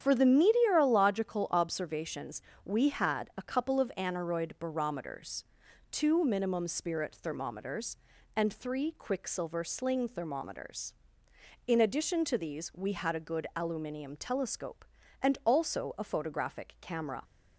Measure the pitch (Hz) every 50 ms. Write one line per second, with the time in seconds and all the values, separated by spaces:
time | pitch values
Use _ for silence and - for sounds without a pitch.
0 | - 269 277 226 269 254 254 277 339 415 453 480 480 427 381 330 294 262 233 202
1 | 196 202 202 214 220 - - 214 202 - - 175 170 170 - - 185 156 160 151
2 | 165 - - 143 143 135 151 - _ - - - - - 202 226 262 285 277 -
3 | 208 160 143 123 - - _ - - - - 254 247 - 269 269 262 226 - -
4 | 190 185 180 180 175 170 170 165 165 160 160 _ 170 165 151 156 151 151 147 135
5 | - 64 52 - - - - - - _ _ _ _ - - - - _ - -
6 | 302 302 311 339 349 254 208 196 196 190 185 175 175 170 - - _ 175 165 160
7 | 156 - - - - 170 151 135 131 123 117 107 - 123 139 196 233 - - _
8 | _ _ - - _ _ _ 220 214 214 - - - 247 254 262 285 320 - -
9 | - - 196 185 - - - - 170 160 165 170 170 - - - 254 262 262 262
10 | 247 233 240 180 170 160 143 135 - 95 - - - - - - - - - _
11 | _ - _ _ _ _ _ - - - - _ _ - 233 233 226 208 208 294
12 | 311 - 359 330 330 - 262 202 165 151 143 147 170 - - 170 190 202 196 -
13 | 170 165 160 160 160 - 165 160 156 - - 170 170 170 165 160 156 151 151 151
14 | 147 135 147 - - - 247 277 269 - - - - - - _ - - _ _
15 | _ - - _ - 277 269 - _ 226 254 320 320 - - 143 120 139 - -
16 | - - - 156 147 156 147 151 127 135 - - 98 - - _ - - 175 160
17 | 160 143 131 117 - _ _ _ _ _ _